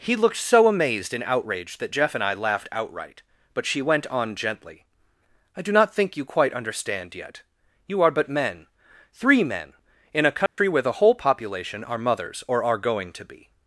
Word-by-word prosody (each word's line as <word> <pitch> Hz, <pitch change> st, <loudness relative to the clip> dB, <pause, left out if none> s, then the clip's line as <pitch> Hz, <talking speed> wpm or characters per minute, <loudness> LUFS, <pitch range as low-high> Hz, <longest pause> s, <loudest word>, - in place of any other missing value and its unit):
He 240 Hz, -, +1 dB
looked 230 Hz, -1 st, +2 dB
so 230 Hz, -2 st, +6 dB
amazed 145 Hz, -, 0 dB
and 120 Hz, -1 st, -4 dB
outraged 90 Hz, -8 st, -3 dB
that -, -, -6 dB
Jeff 150 Hz, +1 st, +1 dB
and -, -, -2 dB
I 100 Hz, 0 st, +1 dB
laughed 105 Hz, 0 st, -2 dB
outright, -, -, -8 dB, 0.3 s
but -, -, -4 dB
she 140 Hz, -, -1 dB
went 155 Hz, 0 st, +1 dB
on 115 Hz, -4 st, -3 dB
gently. -, -, -7 dB, 0.7 s
"I -, -, -8 dB
do 205 Hz, -, -4 dB
not 215 Hz, 0 st, +5 dB
think 205 Hz, 0 st, -1 dB
you 290 Hz, -, -5 dB
quite -, -, +1 dB
understand -, -, -6 dB
yet. 430 Hz, -, -14 dB, 0.4 s
You 195 Hz, -1 st, -2 dB
are 165 Hz, -, +8 dB
but 155 Hz, -1 st, -1 dB
men, 140 Hz, -, -3 dB, 0.5 s
three 270 Hz, +2 st, +5 dB
men, -, -, -6 dB, 0.4 s
in 150 Hz, -1 st, +2 dB
a 145 Hz, -, +6 dB
country 195 Hz, +5 st, 0 dB
where 175 Hz, -8 st, +2 dB
the 130 Hz, +9 st, -2 dB
whole 220 Hz, +2 st, +9 dB
population 110 Hz, -, -3 dB
are 120 Hz, 0 st, -6 dB
mothers 120 Hz, 0 st, -3 dB
or 120 Hz, -1 st, 0 dB
are 115 Hz, -1 st, +1 dB
going 100 Hz, -5 st, -3 dB
to -, -, -13 dB
be. -, -, -23 dB
140 Hz, 200 wpm, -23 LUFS, -, 0.7 s, whole